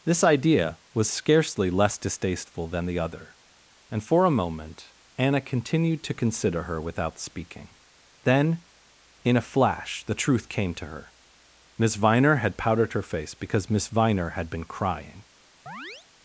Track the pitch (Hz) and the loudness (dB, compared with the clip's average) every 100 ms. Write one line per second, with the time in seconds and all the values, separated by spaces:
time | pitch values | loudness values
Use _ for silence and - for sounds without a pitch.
0 | - 170 180 147 151 135 82 - _ 117 | 0 4 4 4 4 4 2 -4 _ -2
1 | 110 - - 156 151 - 95 90 101 - | 0 0 4 4 4 0 0 4 2 2
2 | 98 - 95 90 - - 82 87 87 87 | -6 -2 -2 -2 -6 -10 -6 -4 -2 -2
3 | 82 82 - - _ _ _ _ _ 113 | -4 -6 -18 -20 _ _ _ _ _ -8
4 | - 165 185 131 87 80 78 82 - _ | 0 2 4 2 0 -6 -12 -16 -20 _
5 | _ - 135 139 - 123 - 160 165 160 | _ -2 0 0 -2 -6 -2 0 0 -2
6 | - - 117 113 101 82 80 82 80 - | -6 -2 -2 0 -2 -2 -4 -6 -6 -4
7 | 82 - - - 92 - - - _ _ | -6 -6 -12 -12 -14 -16 -20 -20 _ _
8 | _ _ 127 131 156 170 - _ _ _ | _ _ 2 4 2 0 -6 _ _ _
9 | _ _ 120 120 - 139 117 82 - - | _ _ 2 2 2 2 2 2 -6 -10
10 | - 107 - 123 - - 95 82 76 78 | -6 -2 2 0 0 -4 -4 -4 -10 -12
11 | - _ _ _ _ _ _ - 113 104 | -16 _ _ _ _ _ _ 0 0 4
12 | 110 117 143 147 101 - 113 113 107 107 | 4 6 4 4 0 -2 0 2 2 -2
13 | - 82 76 - - 107 92 104 - 110 | -4 -8 -8 -10 -2 -2 0 -2 0 2
14 | 113 101 82 85 82 82 82 - 95 76 | 2 2 -2 -6 -6 -8 -10 -4 -4 -4
15 | 71 - - _ _ _ - 214 370 508 | -10 -20 -20 _ _ _ -18 -16 -16 -18
16 | - _ | -20 _